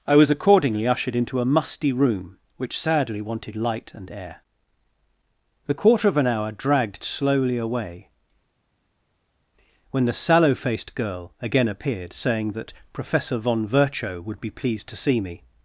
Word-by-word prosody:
I 145 - +4
was 150 0 +8
accordingly 145 - +4
ushered 125 0 0
into 120 +2 -1
a 120 - 0
musty 145 0 +1
room, 105 -9 0 0.2
which 130 -1 -4
sadly 140 -10 0
wanted 110 0 -8
light 115 +1 -4
and 95 -4 -14
air. 90 -3 -13 1.2
The 145 - +1
quarter 215 +7 +4
of 195 - +2
an 140 -3 +4
hour 110 -3 -1
dragged 120 -2 -1
slowly 135 -3 0
away, 115 -7 -5 1.8
when 130 -2 +1
the 120 - +1
sallow 165 -5 +5
faced 120 -5 -5
girl 95 -8 -6
again 125 +1 +2
appeared, 100 -4 -5
saying 110 -4 -2
that 110 +1 -9 0.2
Professor - - -2
Von 115 -1 -1
Virchow 125 -8 0
would 110 +4 -9
be 110 - -6
pleased 110 -5 -4
to - - -9
see 130 -6 +1
me. 90 -7 -9
120 Hz, 155 wpm, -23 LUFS, 105-140 Hz, 1.8 s, was